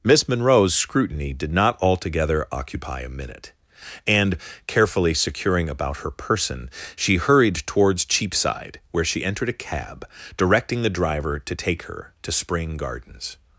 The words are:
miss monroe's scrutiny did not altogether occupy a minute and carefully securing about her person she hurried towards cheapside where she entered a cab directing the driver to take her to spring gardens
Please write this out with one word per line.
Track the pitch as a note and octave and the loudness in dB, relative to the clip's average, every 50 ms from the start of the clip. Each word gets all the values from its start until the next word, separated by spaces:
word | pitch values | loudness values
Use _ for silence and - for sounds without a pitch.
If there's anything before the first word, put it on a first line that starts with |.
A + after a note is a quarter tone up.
| - | 6
miss | G#2+ - D3+ - | 6 6 6 6
monroe's | - B2+ A#2+ A#2+ C3 C3 A2+ G2 F#2 - | 0 -2 2 4 6 8 8 6 6 4
scrutiny | - - - - C3+ B2 F2 D#2 D2 C#2+ C#2 | 0 -2 0 0 0 0 0 -2 -6 -6 -6
did | C2+ C2+ D#2+ D2+ D#2+ | -4 -4 -4 0 2
not | F#2 G2+ A#2 A#2+ - | 4 4 2 2 2
altogether | F#2 F#2 F#2 F#2 - F#2 D#2 E2 D#2 D#2 D#2+ D#2 - - | 2 2 2 2 -2 -4 -2 -2 0 0 0 -2 -2 -4
occupy | - C2+ C2+ - - C2+ - - C2 C2 | -6 -8 -8 -8 -10 -10 -8 -8 -10 -10
a | B1+ B1+ | -10 -10
minute | C2 C2+ C2+ B1+ - - - - _ _ _ _ _ - - - - - _ | -10 -12 -12 -12 -14 -16 -18 -20 _ _ _ _ _ -20 -18 -18 -18 -6 _
and | A2 G#2+ G2+ G2+ G2+ F2+ - - - - - _ | 2 2 4 4 2 0 -2 -6 -16 -18 -16 _
carefully | - - A#2 A2 - - G2+ F2 E2 E2 | 0 4 4 4 4 4 2 2 2 2
securing | - - - - - - G2 F#2 F2 E2 D#2+ | 2 0 -2 -4 -4 -2 0 0 2 0 -2
about | C#2+ - D2 C#2 D2 | -4 -4 -4 -6 -6
her | - - - | -6 -8 -10
person | - - - - A2+ A2 - - B1+ B1+ A#1+ A#1+ - - - - - | -10 -10 -2 0 0 0 0 -4 -4 -8 -12 -14 -14 -14 -16 -16 -8
she | - - - F#2+ | -4 0 2 2
hurried | F2 - - C#3 C#3 B2 G#2+ F2+ - - | 2 4 6 6 6 6 4 2 -2 -6
towards | - - G#2 G2+ G2 G2 F2 - | -2 2 4 4 4 4 0 -2
cheapside | - - - A2+ F#2+ - - - - - - - - - - _ _ | -2 -2 -2 -2 -2 -2 0 0 0 -2 -4 -10 -16 -18 -20 _ _
where | - E2+ E2 | -2 -2 -2
she | - - D#2+ C2+ | 0 -2 -2 -4
entered | F#2+ G2+ - B2 A#2 | -4 -4 -2 -4 -4
a | A#2+ - | -4 -8
cab | - - F2 C#2+ A#1 - - B1+ - - - - - - - | -8 -6 -6 -6 -6 -10 -14 -16 -18 -18 -18 -20 -20 -16 -2
directing | - F#2 F2+ G2+ A2 - - A#2+ A#2+ | 0 4 4 4 4 2 0 -4 -2
the | A#2 A2 | 0 0
driver | F#2 F2 F2 D#2+ D#2 D2+ D2 D2+ D2 | 0 0 0 0 0 -2 -2 -4 -4
to | D2 - - | -4 -6 -8
take | - - - F#2 F2 E2 | -8 -4 -2 -4 -4 -4
her | - - - - - - _ _ | -6 -12 -14 -14 -14 -18 _ _
to | - - | -8 -4
spring | F#2 - - - F2 E2+ E2 D#2+ D#2 | -4 -4 -2 -2 -4 -4 -2 -4 -6
gardens | D2 C#2+ B1+ B1 A#1+ - - - A#1+ - - - _ _ _ _ | -6 -6 -8 -8 -10 -14 -16 -16 -12 -12 -12 -12 _ _ _ _